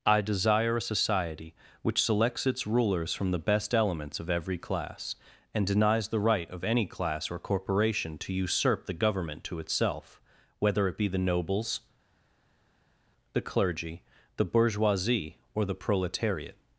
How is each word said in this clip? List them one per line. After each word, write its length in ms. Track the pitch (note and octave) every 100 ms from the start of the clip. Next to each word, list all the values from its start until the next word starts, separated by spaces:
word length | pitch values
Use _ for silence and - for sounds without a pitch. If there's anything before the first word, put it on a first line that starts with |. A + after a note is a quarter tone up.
I 160 | - G#2+
desire 560 | G#2 G2+ G#2+ G#2+ A#2 A#2
a 100 | -
society 640 | G#2 - G2+ E2+ D#2 E2 _ - -
which 180 | - -
selects 460 | - G#2 A#2 - C3+
its 180 | B2
rulers 480 | G#2+ A#2 A2+ F2+ E2
from 160 | - F#2+
the 160 | F2+
best 260 | - G#2+ -
elements 480 | A2+ G#2+ E2 D2 -
of 120 | E2
every 260 | F2 E2+ F2+
class 580 | - F2+ D#2+ - - - - - _
and 140 | A2 F#2+
denies 400 | G2+ G#2+ A2+ G#2
the 120 | A2
right 300 | G#2+ G2+ E2+
of 140 | F2
any 240 | F#2 A#2+ F#2+
class 420 | - E2+ D#2 -
or 80 | F2
corporation 800 | - G2 - G2 A2 G#2+ E2 D#2
to 160 | -
usurp 540 | F#2 F2+ - C3+ G#2+ -
the 80 |
government 500 | E2 A2 G2 E2 D2
to 140 | - E2
itself 640 | D#2+ - A2 D2+ - - _ _ _ _
whether 300 | G#2 G2+ F#2+
it 80 | F2+
be 120 | G2+
the 100 | F#2
nobles, 640 | F#2 F2 E2 G2 A2+ - _ _ _ _ _ _ _ _ _ _ _ _ _ _ _
the 100 | A#2+
clergy, 600 | - A#2+ F#2+ E2 E2 E2+ _ _ _ -
the 60 |
bourgeoisie, 920 | F#2+ A#2 A#2 G#2 G#2+ G2 G2 A#2+ D#2 - _
or 100 | G#2+
the 100 | G2
proletariat. 840 | G#2+ - G2 F#2 - A2 F2 D2 - _